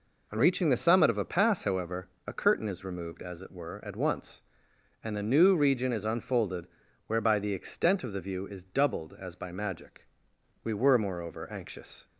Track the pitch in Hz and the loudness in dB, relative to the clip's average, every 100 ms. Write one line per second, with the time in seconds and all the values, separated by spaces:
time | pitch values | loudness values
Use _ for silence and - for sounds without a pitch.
0 | _ _ _ 107 147 180 165 120 - 190 | _ _ _ 4 4 4 2 4 6 6
1 | 143 104 92 - 220 202 104 92 85 90 | 6 2 0 2 2 2 0 0 -2 -6
2 | 90 _ - - 202 - 107 90 95 87 | -8 _ -8 0 2 2 -2 -4 -6 -4
3 | 85 82 90 87 92 90 82 98 104 101 | -6 -6 -8 -8 -10 -10 -8 -8 -8 -2
4 | 147 80 - - _ _ _ _ _ _ | -2 -2 -8 -16 _ _ _ _ _ _
5 | 113 104 104 139 190 180 143 131 127 113 | -6 -4 2 4 6 6 2 2 0 0
6 | 104 117 - 123 101 90 85 _ _ _ | -2 -2 0 0 2 -2 -8 _ _ _
7 | _ 113 110 107 104 95 - - 165 196 | _ 0 2 2 2 -2 -6 0 2 2
8 | 120 98 92 92 98 98 90 135 143 98 | -2 -4 -4 -4 -4 -10 -4 0 0 0
9 | 80 - 92 82 90 92 104 85 73 - | -8 -10 -10 -8 -8 -4 -4 -4 -10 -20
10 | _ _ _ _ _ _ 117 104 135 123 | _ _ _ _ _ _ -4 2 4 4
11 | 101 87 85 80 82 101 85 - - - | 2 -2 -4 -6 -6 -8 -8 -10 -12 -14
12 | - | -16